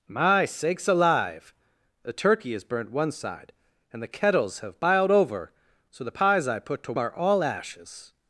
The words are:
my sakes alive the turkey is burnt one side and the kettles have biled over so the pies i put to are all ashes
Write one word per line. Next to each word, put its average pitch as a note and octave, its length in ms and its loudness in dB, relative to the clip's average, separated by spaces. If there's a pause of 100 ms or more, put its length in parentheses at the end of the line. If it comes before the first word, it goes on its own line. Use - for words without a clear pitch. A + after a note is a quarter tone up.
my E3+ 380 2
sakes F3 420 -4
alive D#3+ 640 2 (500)
the A#2+ 100 -8
turkey G3+ 400 0
is G2+ 100 -6
burnt A2+ 280 -6
one D3 200 -2
side F2+ 420 -12 (400)
and A2+ 80 -10
the A2+ 60 -8
kettles D#3+ 520 0
have G2+ 200 -12
biled F#3+ 320 2
over B2+ 400 2 (380)
so - 140 -14
the A#2 80 -6
pies G3 380 2
i A2+ 120 -2
put - 240 -8
to B2+ 140 -8
are A#2+ 160 -2
all F#3+ 280 2
ashes - 720 -8 (180)